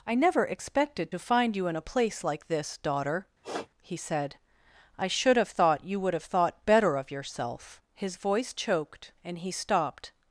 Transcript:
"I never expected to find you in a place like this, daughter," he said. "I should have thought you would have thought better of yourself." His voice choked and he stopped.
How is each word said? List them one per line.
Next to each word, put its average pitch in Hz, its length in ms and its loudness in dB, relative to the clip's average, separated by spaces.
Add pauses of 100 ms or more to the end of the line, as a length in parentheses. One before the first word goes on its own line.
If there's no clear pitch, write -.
"I 226 80 -2
never 302 300 4
expected - 680 -2
to 180 80 -6
find 240 380 0
you 185 100 -2
in 165 80 -2
a 160 60 -4
place 226 420 -2
like 156 240 -4
this, 151 300 -4
daughter," 147 500 -2 (560)
he - 120 -8
said. 147 420 -4 (600)
"I 190 100 -4
should 247 300 4
have 220 120 2
thought 165 360 4
you 196 140 -4
would 185 160 0
have 156 100 -4
thought - 400 0
better 214 300 6
of 135 160 -4
yourself." - 720 -8 (100)
His 190 240 -8
voice 208 380 -2
choked - 580 -4 (140)
and 175 140 -8
he 180 120 -6
stopped. - 600 -2 (180)